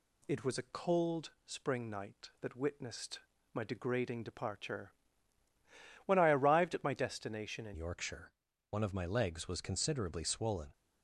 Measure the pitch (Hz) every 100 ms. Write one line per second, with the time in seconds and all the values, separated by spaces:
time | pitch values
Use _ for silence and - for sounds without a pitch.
0 | _ _ - 135 131 123 - - - 170
1 | 170 165 147 _ - - - 123 117 101
2 | 101 - - _ 120 120 139 - 123 -
3 | - - _ _ _ 131 110 117 123 123
4 | 123 120 113 - 117 101 - 101 101 _
5 | _ _ _ _ _ _ _ - - -
6 | - 185 165 143 143 160 175 - 147 123
7 | 123 - 117 107 104 - 110 90 82 87
8 | - - - _ _ _ _ 104 107 95
9 | 87 113 98 82 - 90 - 95 - 143
10 | 90 82 78 - 110 95 71 - _ _